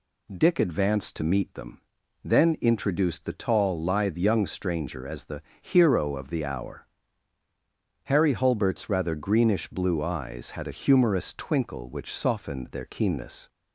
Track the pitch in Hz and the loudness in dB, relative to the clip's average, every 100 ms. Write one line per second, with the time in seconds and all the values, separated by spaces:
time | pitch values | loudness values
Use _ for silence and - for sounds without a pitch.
0 | _ _ _ 95 160 - 101 82 98 107 | _ _ _ 2 2 4 0 2 2 2
1 | - - 80 98 95 - 60 - _ _ | -2 -2 2 2 0 -8 -12 -16 _ _
2 | _ _ 82 117 165 160 117 117 104 87 | _ _ 0 4 4 2 2 2 0 0
3 | 92 - - 85 - 110 98 85 82 98 | -2 -2 -8 -6 0 0 2 0 -2 0
4 | 104 90 98 113 95 - 92 85 71 65 | -2 0 2 2 0 -4 -4 -2 -4 -8
5 | 67 78 - 73 _ _ - 180 170 104 | -8 -10 -8 -12 _ _ 0 4 6 4
6 | 73 69 67 82 71 67 55 50 _ _ | 0 -4 -4 -4 -4 -4 -8 -12 _ _
7 | _ _ _ _ _ _ _ _ _ _ | _ _ _ _ _ _ _ _ _ _
8 | - 143 156 107 127 113 98 92 - 95 | 0 2 4 4 2 4 2 0 -2 0
9 | 82 78 85 110 117 95 - 92 92 82 | 0 -2 2 4 4 2 -2 -2 0 0
10 | 80 85 60 60 - - 73 71 - 135 | 0 -4 -6 -10 -10 -8 -8 -4 4 4
11 | 120 95 - - - 147 - 64 62 69 | 4 0 -4 -10 -2 -2 -2 -8 -8 -8
12 | - - 135 110 - 67 64 65 62 - | -8 -4 -2 -2 -4 -6 -6 -8 -10 -2
13 | 104 73 58 - - _ _ | 0 0 -6 -12 -16 _ _